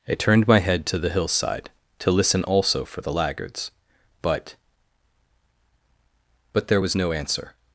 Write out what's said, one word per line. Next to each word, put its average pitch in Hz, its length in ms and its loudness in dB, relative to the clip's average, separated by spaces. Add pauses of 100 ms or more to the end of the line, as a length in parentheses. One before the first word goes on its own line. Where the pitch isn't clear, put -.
I - 80 0
turned 107 320 4
my 113 120 8
head 90 280 0
to 92 120 -4
the 82 100 -2
hillside - 600 -4 (300)
to - 120 0
listen 95 320 2
also 92 420 0
for - 160 -12
the 73 120 -6
laggards; 73 600 -6 (520)
but - 320 -4 (2000)
but 107 140 0
there 101 140 2
was 95 160 -2
no 90 180 0
answer. - 440 -8 (200)